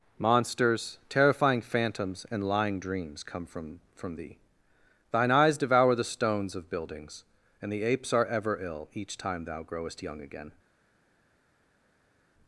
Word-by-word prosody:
Monsters, 120 0 +2
terrifying 140 -2 +5
phantoms, 105 -5 -3
and 100 -4 -3
lying 100 -1 0
dreams 90 -5 -7
come 90 -1 -9
from 85 0 -13
from 85 -5 -10
thee; 85 - -14 0.7
thine 120 +2 +3
eyes 150 +3 +7
devour 130 -3 +6
the 120 -1 -1
stones 105 -5 -2
of 90 -4 -10
buildings, 75 -2 -9 0.4
and 100 - -7
the 105 0 -4
apes 130 +3 0
are 120 0 +5
ever 110 -2 -2
ill 80 -4 -8
each 100 -3 -8
time 85 -3 -5
thou 80 -1 -9
growest 80 +1 -9
young 75 0 -10
again. 70 - -14
105 Hz, 140 wpm, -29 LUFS, 85-120 Hz, 0.7 s, eyes